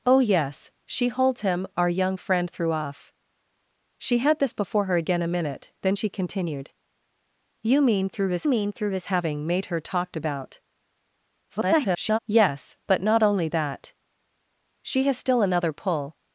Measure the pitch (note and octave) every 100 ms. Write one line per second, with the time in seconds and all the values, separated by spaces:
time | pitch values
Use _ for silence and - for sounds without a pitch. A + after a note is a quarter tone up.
0 | - C4+ A3+ F3+ C#3 - - _ - -
1 | A#3+ A#3 C4 B3+ G3+ F3+ F#3+ - F3 F3
2 | F#3 F#3+ - F3+ F3 - E3 D#3+ D3+ C3+
3 | - _ _ _ _ _ _ _ _ _
4 | - A#3+ C4+ D#4 C4+ - G3+ G#3 G3 F3
5 | E3 F3 E3+ F3 D#3 - - _ F#3+ G3+
6 | G#3+ - F3+ G3 F3 C#3+ C3+ _ _ _
7 | _ _ _ _ _ _ A3 C#4 C4+ G3+
8 | F#3+ - G3 F3 D4+ A#3+ G#3 - G#3 F#3+
9 | - F#3 E3 D3 D#3 F3+ F#3 E3+ - F3+
10 | F3+ D#3 D3 C#3 - - _ _ _ _
11 | _ _ _ _ _ - C#4 D#4+ A3+ F3
12 | - A3 - A3 F3+ C#3 - - - F#3+
13 | G#3 A3+ G#3+ G3+ D#3+ D#3+ D3+ C3+ - _
14 | _ _ _ _ _ _ _ _ - C4
15 | C4+ B3+ - B3+ F#3+ F3+ E3+ D3 G3 D#3+
16 | C#3+ _ _